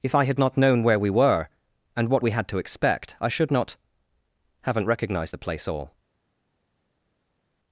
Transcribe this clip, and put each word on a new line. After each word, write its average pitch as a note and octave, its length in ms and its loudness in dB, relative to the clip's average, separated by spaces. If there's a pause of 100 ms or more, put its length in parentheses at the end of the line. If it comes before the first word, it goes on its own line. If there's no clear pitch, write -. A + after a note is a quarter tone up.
"If C3 120 -2
I C#3+ 100 4
had C#3 140 -2
not C3 180 2
known C3 260 4
where A2 160 4
we G2+ 100 0
were, G2 380 2 (480)
and A#2 140 -2
what B2+ 140 2
we A#2 100 0
had A2 180 -4
to F#2+ 100 -4
expect, - 640 -4
I A#2+ 80 -2
should D3 240 -2
not B2+ 260 -2 (840)
haven't A2 260 -2
recognized G2 480 -2
the D2+ 60 -12
place D#2+ 300 -6
all. D2 260 -8 (1800)